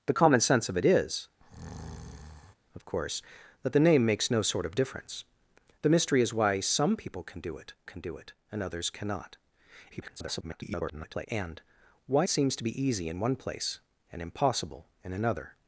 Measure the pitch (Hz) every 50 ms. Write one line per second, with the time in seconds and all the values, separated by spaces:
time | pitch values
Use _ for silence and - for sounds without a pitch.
0 | _ - 139 - 170 156 139 117 - - 139 117 113 - 95 90 101 165 190 123
1 | 71 - - - - _ _ _ - - - - 82 80 78 78 80 80 80 80
2 | 80 80 78 76 76 76 76 - - - - _ _ _ _ - - - - 90
3 | 73 73 - - - - - - - - _ _ - 131 - 143 151 170 165 135
4 | 117 113 107 - - - 120 110 101 - - 101 87 90 90 - 135 - - -
5 | - - - - - _ _ _ _ _ _ _ _ _ _ _ - 151 160 170
6 | - - 147 127 120 104 110 110 110 101 98 98 92 - - - 147 180 220 208
7 | - 95 - 92 85 - - 85 - 87 73 65 - - - _ _ - - 87
8 | 82 90 76 - - - - _ _ _ - 107 98 90 - 85 85 - - -
9 | - 104 101 82 - - - _ _ _ _ _ _ _ - - - - - -
10 | - - _ - - - - - - 85 - - - - 101 85 82 - - 78
11 | 78 - - - - - 117 107 92 85 80 - _ _ _ _ _ _ _ _
12 | _ - 127 139 170 - - 156 143 131 - - 113 117 113 123 135 135 117 98
13 | 85 80 85 90 104 123 135 - - - 73 73 - - - - _ _ _ _
14 | _ _ - 85 85 85 _ - 143 135 - - - 78 69 65 - _ _ _
15 | _ 90 92 92 110 117 107 - 65 - - _ _